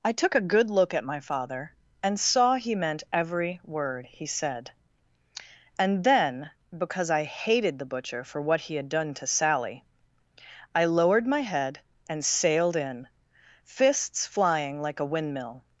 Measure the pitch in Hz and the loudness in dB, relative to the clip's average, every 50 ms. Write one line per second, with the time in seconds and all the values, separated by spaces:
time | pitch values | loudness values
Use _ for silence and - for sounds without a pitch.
0 | - 226 233 - 339 370 - 254 196 170 202 214 233 214 208 190 180 180 - 151 | -2 -2 0 0 0 2 2 2 2 4 4 4 4 4 4 4 4 4 2 -4
1 | 110 131 147 143 - - 147 135 127 123 131 127 143 160 _ _ _ _ _ _ | -2 -4 -8 -8 -6 -4 -4 -4 -2 -4 -6 -8 -8 -10 _ _ _ _ _ _
2 | - 196 208 196 - - - 254 247 247 262 254 226 233 220 196 170 156 156 156 | -2 -2 0 0 0 2 4 4 4 4 4 2 0 -2 -2 0 0 -2 -2 -4
3 | - _ - 170 170 165 175 175 170 175 180 175 - - 156 156 143 135 127 123 | -6 _ 0 0 0 0 -2 -2 -2 -2 -4 -8 -12 -8 -4 -4 -4 -4 -4 -6
4 | 127 - - - - - - - 160 143 127 120 127 - _ _ _ _ _ _ | -10 -14 -14 -12 -8 -8 -6 -4 -4 -4 -4 -6 -10 -14 _ _ _ _ _ _
5 | _ _ _ _ _ _ _ - - - - - _ _ _ - 190 190 196 190 | _ _ _ _ _ _ _ -18 -18 -18 -20 -20 _ _ _ 0 2 2 2 2
6 | 180 254 277 240 170 139 123 127 147 156 _ _ _ _ - 160 180 151 - 185 | 4 4 6 6 4 2 -2 -6 -12 -12 _ _ _ _ -6 -6 -6 -4 -2 -4
7 | 180 165 160 151 151 147 - - - 220 226 247 214 180 143 131 143 127 131 127 | 0 0 0 0 0 -4 -8 -8 0 2 2 2 2 0 -2 -4 -8 -6 -8 -8
8 | - - 131 120 131 - - 147 147 151 165 160 - - 160 143 139 139 151 160 | -8 -8 -8 -8 -10 -8 -8 -4 0 0 0 0 0 -6 -8 -8 -6 -2 -2 -2
9 | 160 151 139 - - - - - 160 156 156 135 120 98 110 - _ _ _ _ | -2 -2 -6 -6 -4 -4 -2 2 2 2 2 2 0 -6 -8 -12 _ _ _ _
10 | _ _ _ _ _ _ _ - - - - - - _ _ 165 170 170 165 170 | _ _ _ _ _ _ _ -20 -20 -20 -20 -20 -20 _ _ 2 2 4 4 4
11 | 170 175 202 233 233 254 285 294 269 214 170 143 135 135 147 - _ _ _ _ | 6 6 6 4 4 2 0 0 -2 -2 -2 -2 -2 -2 -6 -10 _ _ _ _
12 | _ - 160 151 143 - - - - 165 156 165 170 175 165 165 143 135 127 120 | _ -8 -6 -4 -2 -2 -2 2 2 2 4 4 2 2 0 -2 -4 -4 -8 -10
13 | 131 - _ _ _ _ _ _ _ - - _ _ - - - 269 269 285 - | -14 -18 _ _ _ _ _ _ _ -20 -20 _ _ -20 0 2 4 4 4 2
14 | - - - - - - - 202 196 175 165 156 147 139 143 147 147 151 143 - | -4 -6 -6 -8 -8 -4 0 2 2 2 2 2 0 -4 -4 -4 -4 -6 -4 -4
15 | 147 143 156 160 156 147 143 135 123 117 117 131 _ _ _ _ | -4 -2 -2 -2 -2 -2 -4 -6 -8 -8 -12 -16 _ _ _ _